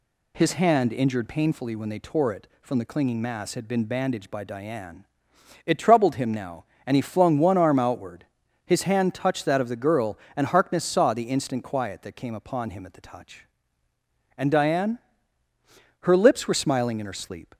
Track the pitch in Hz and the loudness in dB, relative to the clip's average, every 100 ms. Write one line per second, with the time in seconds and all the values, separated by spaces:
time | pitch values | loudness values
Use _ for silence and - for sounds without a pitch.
0 | _ _ _ - 160 - 180 147 123 113 | _ _ _ 0 0 2 2 2 0 0
1 | 135 127 113 156 156 156 120 110 107 104 | 0 0 -4 -2 -2 -2 -8 -8 -8 -10
2 | - 165 131 92 - _ - 127 113 151 | -4 -2 0 -4 -14 _ -4 -4 -4 -4
3 | 135 117 117 113 98 127 110 120 110 123 | -2 -2 -6 -8 -8 -10 -6 -4 -2 -4
4 | 131 117 98 107 101 98 101 113 90 90 | -4 -6 -8 -12 -10 -12 -10 -12 -14 -18
5 | - _ _ _ _ - - 160 - 233 | -20 _ _ _ _ -12 -2 0 8 8
6 | 196 117 120 107 92 85 _ _ - 139 | 6 0 -4 -4 -8 -16 _ _ 0 0
7 | - 180 175 143 170 190 160 139 123 113 | 2 2 4 4 4 4 4 4 0 -2
8 | 95 87 _ _ _ _ _ 175 175 196 | -10 -18 _ _ _ _ _ 0 2 0
9 | 185 - 185 - - 135 120 120 139 160 | 0 0 -2 -2 -2 -2 -2 -2 0 0
10 | 110 98 - - 139 180 - 175 - - | 0 -6 -12 -6 2 2 2 -4 -2 2
11 | 147 113 117 135 - 127 - 139 117 90 | 2 0 -2 -4 -4 -8 -6 -6 -4 -8
12 | 107 - 123 110 - 127 113 95 90 - | -14 -12 -10 -10 -8 -8 -6 -10 -16 -18
13 | - 87 - - _ _ _ _ _ _ | -20 -20 -20 -20 _ _ _ _ _ _
14 | _ _ _ - 139 147 151 170 208 233 | _ _ _ -4 2 2 2 0 -2 -6
15 | _ _ _ _ _ _ _ - _ _ | _ _ _ _ _ _ _ -20 _ _
16 | - 185 226 294 - 175 - 131 120 110 | 4 8 6 6 -2 0 2 2 0 -2
17 | 104 92 - 87 82 | -8 -12 -12 -14 -14